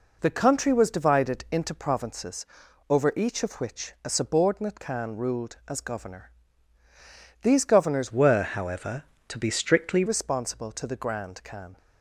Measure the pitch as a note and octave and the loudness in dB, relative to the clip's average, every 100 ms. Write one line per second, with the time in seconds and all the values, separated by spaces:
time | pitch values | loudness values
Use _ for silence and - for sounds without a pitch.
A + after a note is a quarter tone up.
0 | _ _ D#3+ - A#3+ C#4 C#4 A#3+ A3 F3+ | _ _ -4 4 4 4 2 4 2 2
1 | D3+ C#3+ C3 B2+ - E3 E3 E3 - B2+ | 4 4 2 -4 -4 -4 -4 -6 -2 -2
2 | A#2 - F2+ - - - - _ _ C#3+ | -4 -10 -12 -12 -16 -20 -20 _ _ 4
3 | C#3+ - A3+ - A3 - A#2+ - - _ | 4 2 -2 -2 -6 -4 -8 -8 -16 _
4 | - - B2+ D#3 F#3 G3 G#3 - - B2 | -6 -4 0 2 2 0 -8 -8 -8 -6
5 | A2+ G#2+ B2 B2 A#2 - - A#2 - A2+ | -6 -4 -4 -4 -6 -12 -10 -10 -8 -10
6 | F#2+ F#2 - _ _ _ _ _ _ _ | -10 -16 -20 _ _ _ _ _ _ _
7 | - - - _ A3 C4+ - G#3 E3+ C#3 | -20 -20 -20 _ 2 2 6 4 4 -2
8 | B2 A2+ C#3+ A2 F2+ - F2+ F2+ G2 B2+ | -2 4 6 4 0 -4 -6 -6 -8 -8
9 | _ _ _ A2+ A2+ - - E3 - F#3 | _ _ _ -6 -4 -4 2 2 4 0
10 | F#3 A3 - C3 A#2+ - A2 - B2 B2+ | 0 -4 -2 -4 -4 -8 -10 -8 -8 -6
11 | B2 G#2+ F#2+ F#2 - G#2 F2+ F#2 _ _ | -4 -6 -8 -14 -14 -14 -14 -20 _ _